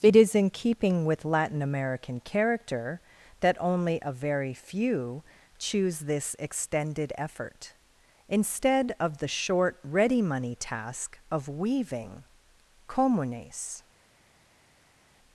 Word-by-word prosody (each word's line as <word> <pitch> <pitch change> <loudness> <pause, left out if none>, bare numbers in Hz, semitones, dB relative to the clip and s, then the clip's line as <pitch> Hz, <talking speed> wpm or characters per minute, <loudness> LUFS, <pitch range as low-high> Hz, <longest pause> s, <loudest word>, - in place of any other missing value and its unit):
It 215 +1 +9
is 225 -2 +11
in 200 -2 +5
keeping 190 -3 +1
with 155 -1 0
Latin 155 -1 +1
American 135 -3 -3
character 205 - -1 0.4
that 180 -1 +5
only 175 -1 +1
a 145 - -4
very 140 0 -2
few 150 - -3 0.4
choose 185 -6 0
this 150 -1 -2
extended 150 0 -2
effort, 145 +2 -9 0.5
instead 245 +5 +2
of 160 -4 -1
the 150 - -2
short, 180 +4 +1
ready 210 - +4
money 130 - -2
task 115 +2 -6
of 155 -3 -3
weaving" 145 - -3 0.6
comunes." 205 - -1
160 Hz, 105 wpm, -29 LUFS, 140-205 Hz, 0.6 s, is